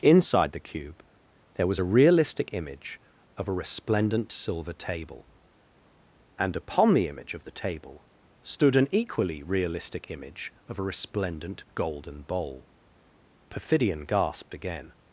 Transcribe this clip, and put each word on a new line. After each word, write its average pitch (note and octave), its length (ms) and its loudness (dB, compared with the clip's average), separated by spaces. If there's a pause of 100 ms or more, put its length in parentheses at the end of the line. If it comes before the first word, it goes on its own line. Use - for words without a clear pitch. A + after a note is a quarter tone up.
Inside C3 520 6
the - 140 -12
cube D2+ 360 -12 (520)
there F2+ 120 2
was F#2+ 120 0
a F#2+ 60 0
realistic C#3+ 680 4
image D2 480 -10 (340)
of - 140 -6
a F#2+ 40 -2
resplendent G#2+ 760 -2
silver E2 400 -6
table, D#2+ 560 -10 (1080)
and F#2+ 180 0
upon G#3 380 4
the G2 160 4
image C#2+ 240 -12
of E2 100 -14
the - 160 -14
table D2+ 460 -8 (360)
stood C3+ 360 2
an C3+ 140 6
equally F#2+ 520 -2
realistic E2+ 680 -4
image C#2 440 -12 (160)
of G#2 100 -8
a G2 40 -4
resplendent F#2 840 -6 (100)
golden D2+ 460 -6
bowl. C#2+ 440 -6 (840)
Perfidion G2 560 -2
gasped F2 480 -2
again. D#2+ 400 -10 (200)